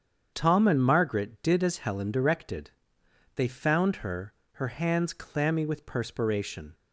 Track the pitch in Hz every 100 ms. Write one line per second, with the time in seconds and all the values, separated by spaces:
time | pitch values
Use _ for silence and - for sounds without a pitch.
0 | _ _ _ - 165 185 214 143 127 156
1 | 165 107 101 113 160 175 180 - - 98
2 | 101 127 139 165 - 85 73 _ _ _
3 | _ _ _ - 123 - 151 160 196 190
4 | 101 90 98 _ _ - 127 135 170 170
5 | 170 - - 147 147 160 151 151 - 127
6 | 113 - 113 104 101 - 78 - _